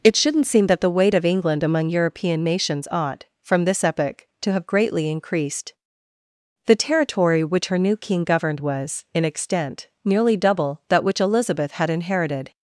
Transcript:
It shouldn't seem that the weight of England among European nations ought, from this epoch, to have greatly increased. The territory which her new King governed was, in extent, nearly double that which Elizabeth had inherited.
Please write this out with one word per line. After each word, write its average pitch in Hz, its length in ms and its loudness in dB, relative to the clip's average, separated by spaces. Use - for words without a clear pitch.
It 220 120 6
shouldn't 302 320 0
seem 202 200 4
that 185 140 2
the 185 80 2
weight 185 240 2
of 170 120 0
England 170 380 0
among 160 260 0
European 170 540 -2
nations 165 480 -2
ought, 151 340 -6
from 175 220 0
this 185 180 0
epoch, 156 440 -2
to 208 100 -2
have 190 140 -2
greatly 165 440 0
increased. 156 640 -4
The 226 100 6
territory 190 680 0
which 175 240 -2
her 185 100 -2
new 196 200 0
King 175 260 -2
governed 160 360 0
was, 139 540 -6
in 165 120 0
extent, 151 640 -4
nearly 214 320 2
double 175 520 0
that 175 140 4
which 190 160 0
Elizabeth 190 540 0
had 165 160 -2
inherited. 165 600 -2